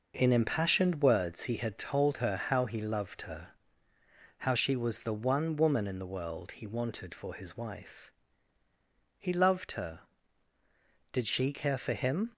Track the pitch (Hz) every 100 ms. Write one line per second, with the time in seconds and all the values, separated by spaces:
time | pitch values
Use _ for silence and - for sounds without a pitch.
0 | _ - 127 120 113 - 165 - 185 156
1 | 143 107 87 - - 117 113 - - 139
2 | 143 139 117 98 - 127 123 110 107 107
3 | 101 - - 80 85 _ _ _ _ _
4 | _ - - _ - 123 - 131 120 110
5 | 113 107 120 139 160 151 160 131 101 95
6 | 92 92 85 82 87 - 101 113 120 -
7 | 90 - 95 - 90 - 113 92 95 -
8 | - _ _ _ _ _ _ _ _ _
9 | _ _ 180 175 185 185 - - 87 80
10 | - _ _ _ _ _ _ _ _ _
11 | _ - 113 - 135 143 143 135 - 110
12 | 131 156 233